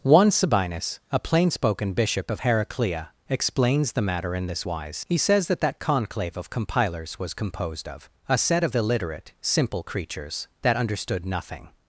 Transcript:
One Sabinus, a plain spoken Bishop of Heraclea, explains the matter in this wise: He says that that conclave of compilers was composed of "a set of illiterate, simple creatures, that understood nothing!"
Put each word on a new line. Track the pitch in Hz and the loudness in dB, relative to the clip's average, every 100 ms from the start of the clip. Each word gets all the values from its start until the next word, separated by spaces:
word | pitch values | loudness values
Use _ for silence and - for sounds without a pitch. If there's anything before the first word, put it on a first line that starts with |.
One | 131 160 208 | 8 8 8
Sabinus, | - 165 107 90 85 - - _ | 4 2 2 2 -4 -8 -12 _
a | 135 | -4
plain | - 165 180 | 2 2 2
spoken | - 117 104 101 | 2 0 0 -2
Bishop | 95 110 - - | 0 0 -2 -4
of | - | -2
Heraclea, | 123 113 104 - 110 80 80 _ _ | 2 2 0 -2 -2 -2 -8 _ _
explains | 131 - - 120 143 147 | -2 -2 2 2 2 0
the | - | 0
matter | 101 87 87 | 0 0 -2
in | 90 90 | -2 -2
this | 82 | -4
wise: | 92 80 76 - - | -4 -6 -6 -10 -4
He | 175 | -2
says | - 202 175 | 2 2 2
that | 180 | 0
that | 147 - | -2 -2
conclave | - 139 107 113 87 - | 0 0 0 -4 -4 -6
of | - | -6
compilers | - 107 127 101 82 80 - | -4 -2 0 0 -2 -10 -8
was | 90 | -8
composed | - 104 - 87 80 - | -4 -6 -2 -4 -4 -10
of | 69 - _ - | -14 -18 _ -2
"a | 127 | 0
set | - 170 | 2 2
of | 165 | 2
illiterate, | 120 107 120 87 78 - _ | 0 2 0 -2 -8 -12 _
simple | - - 127 90 | -2 0 0 -2
creatures, | - 101 80 - 73 - - _ | -4 -6 -6 -8 -8 -12 -12 _
that | 127 | 0
understood | 120 110 104 - 95 | 0 0 -4 -4 -4
nothing!" | 92 90 - - - _ | -2 -4 -6 -14 -14 _